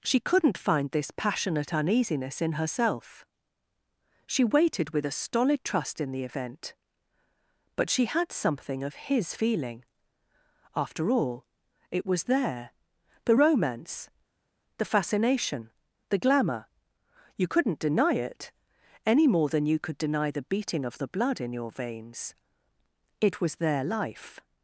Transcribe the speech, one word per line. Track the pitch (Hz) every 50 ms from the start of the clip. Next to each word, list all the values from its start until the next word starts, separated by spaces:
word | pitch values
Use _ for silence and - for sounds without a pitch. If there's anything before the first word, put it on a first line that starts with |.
| -
She | - - 247
couldn't | _ - 349 370 - 285 185
find | - - 208 170 147 139 139
this | - 151 135 -
passionate | - - - 214 180 - - 196 165 151 143 - 170
uneasiness | 151 147 165 214 254 240 - 160 135 131 131 - -
in | 170 160 156
herself; | 151 160 156 - - 240 220 143 117 - - - - - _ _ _ _ _ _ _ _ _ _ _ _ _ _ _ _ _ _ _ _
she | - - - 254
waited | 214 285 294 339 330 - - 156 - -
with | 151 135
a | 143 139
stolid | - - - - - 254 277 294 269 _
trust | - - 170 139 - - -
in | 147 131
the | 131 131 131
event; | 123 - 139 127 123 123 - - - - _ _ _ _ _ _ _ _ _ _ _ _ _ _ _ _ _ _ _ _
but | - -
she | - - - 247
had | - - 320 349 _
something | - - - 185 147 135 - - 135 135
of | 135 143 - - - -
his | 277 254 175 -
feeling. | - - 220 233 233 180 135 120 117 117 - _ _ _ _ _ _ _ _ _ _ _ _ _ _ _ _ _ _
After | 151 165 - - - 160 196
all, | 262 247 156 127 120 123 _ _ _ _ _ _ _ _ _ _
it | - 180 -
was | 190 180 170 - -
there, | 254 277 269 180 127 120 120 - _ _ _ _ _ _ _ _ _ _ _
the | - 226
romance, | 254 294 320 320 233 165 131 120 117 - - - - - - _ _ _ _ _ _ _ _ _ _ _ _ _ -
the | 214 -
fascination, | - 208 170 - - 202 220 240 269 240 - - - 120 110 113 _ _ _ _ _ _ _ _
the | 208 185
glamour; | 208 254 277 285 226 156 123 110 110 _ _ _ _ _ _ _ _ _ _ - - _ _
you | - 185
couldn't | 175 - 330 320 226 160 - -
deny | 151 147 196 285 349 269
it | 151 120 - - _ - - _ _ _ _ _ _ _ _ - - _
any | 208 226 285 320 277
more | 190 170 156 139
than | - 151 147
you | 151 156 156
could | - - 147 _
deny | 160 147 151 151 151 147
the | 143 147 135
beating | _ 190 208 202 - - 151 135
of | 123 - -
the | 139 -
blood | - 185 233 269 262 -
in | 127 120
your | 123 120 117 113
veins. | - - 123 120 117 113 110 117 117 - - - - _ _ _ _ _ _ _ _ _ _ _ _ _ _ _ _ _
It | 220 202 - -
was | 180 160 -
their | _ 170 160 147 139 131
life. | 143 220 220 180 117 104 - - - - - _ _ _ _